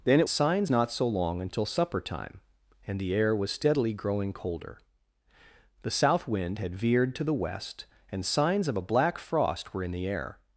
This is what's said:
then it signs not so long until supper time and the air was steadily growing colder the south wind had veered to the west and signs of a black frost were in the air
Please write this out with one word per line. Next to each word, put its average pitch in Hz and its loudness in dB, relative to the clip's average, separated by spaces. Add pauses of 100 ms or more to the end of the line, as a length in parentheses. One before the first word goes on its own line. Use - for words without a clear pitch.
then 135 6
it 160 4
signs 165 2
not 117 4
so 127 0
long 90 0
until 90 -2
supper 127 -2
time - -10 (460)
and 98 -4
the 92 -2
air 110 2
was 98 -2
steadily 139 2
growing 101 -2
colder - -8 (1040)
the 107 -4
south 156 2
wind 98 0
had 90 -4
veered 120 2
to 151 -4
the 156 0
west 101 -6 (240)
and 95 -4
signs 165 2
of 110 -2
a 92 0
black 123 2
frost - -2
were 92 -2
in 87 -4
the 90 -2
air 87 -4 (180)